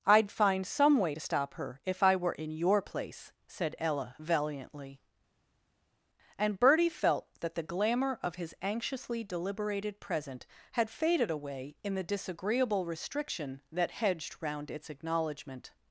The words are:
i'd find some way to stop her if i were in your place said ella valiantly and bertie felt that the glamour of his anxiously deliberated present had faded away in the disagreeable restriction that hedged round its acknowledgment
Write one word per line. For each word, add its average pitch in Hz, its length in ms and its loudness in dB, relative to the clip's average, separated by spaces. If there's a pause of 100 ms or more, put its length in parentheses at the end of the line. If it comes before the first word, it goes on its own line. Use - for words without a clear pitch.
i'd 208 240 6
find 190 340 2
some 285 320 6
way 175 160 2
to 147 80 -6
stop 143 380 -2
her 127 320 -6
if 185 160 0
i 190 140 6
were 175 180 0
in 156 160 -6
your 180 320 2
place - 500 -8 (140)
said - 320 -4
ella 143 400 -2
valiantly 147 800 -4 (1400)
and 208 220 0
bertie 320 320 6
felt - 380 2 (120)
that 165 140 -4
the 170 80 -2
glamour 226 640 0
of 170 100 -2
his 170 280 -8
anxiously 233 600 -4
deliberated 202 800 -4
present 147 480 -6 (240)
had 226 180 2
faded 311 400 2
away 143 540 -4
in 196 100 0
the 190 100 0
disagreeable 202 800 0
restriction 160 760 -6 (100)
that 170 200 0
hedged - 500 -2
round 147 300 -4
its 151 180 -8
acknowledgment 151 800 -4 (180)